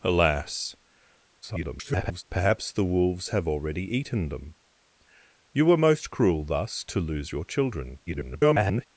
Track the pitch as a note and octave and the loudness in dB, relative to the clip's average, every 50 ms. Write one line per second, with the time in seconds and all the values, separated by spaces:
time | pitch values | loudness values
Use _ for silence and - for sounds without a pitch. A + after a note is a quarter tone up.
0 | - F#2 F2+ F2 E2+ D#2+ D2 D2 - - - - - - - _ _ _ _ _ | 2 4 4 6 6 4 4 0 -4 -6 -10 -10 -10 -10 -12 _ _ _ _ _
1 | _ _ _ _ _ _ _ _ - - G#2 E2+ D2 D2+ C2+ C#2 - - C3+ - | _ _ _ _ _ _ _ _ -14 -10 -8 -6 -6 -6 -8 -10 -6 -4 -2 -2
2 | - - F2 - - _ - F#2+ F2 G2 A2+ - - - - - G2 F2+ F2+ F2+ | -2 -4 -8 -8 -12 _ -4 0 2 2 2 0 -2 -6 -2 0 0 2 4 4
3 | F2+ F2+ F2+ F2+ - - - G#2 E2+ E2 D2+ D2 D2 D#2 D2+ F2 F#2 F#2 A#2 B2+ | 2 2 0 -4 -6 -2 -2 -2 0 0 -2 -2 -2 -4 -4 -4 -4 -4 -4 -6
4 | C#3 - - G#2+ E2+ C#2+ D2 C#2 C#2 D2+ - _ _ _ _ _ _ _ _ _ | -4 -4 -4 -4 -2 -4 -6 -8 -10 -14 -18 _ _ _ _ _ _ _ _ _
5 | _ _ _ _ _ _ _ _ _ _ _ C3+ D#3 E3 F3 D#3+ D#3+ D#3 D#3 - | _ _ _ _ _ _ _ _ _ _ _ 2 6 6 6 6 6 4 4 4
6 | - - - - A2+ F#2+ E2 D#2 D2+ D2 D2+ D2 F2+ - - - - - - G#2 | 0 -10 0 4 4 4 4 2 -2 -2 -2 -2 -2 -4 -8 -10 -10 -4 -4 -2
7 | E2+ D#2 D#2 D2 D2 - - C#2+ D#2+ - - C#3 C#3 C3 A2 D#2+ C2 B1+ C2 - | -2 -2 -4 -4 -4 -6 -6 -6 -6 -4 -2 -2 -2 0 -2 -6 -8 -8 -12 -12
8 | _ E2+ - C#2+ C#2+ C2 C2 - - D3+ D#3 A#2+ G2 F#2+ - E2 - _ _ | _ -8 -6 -6 -6 -8 -2 2 2 4 4 4 2 2 0 -2 -4 _ _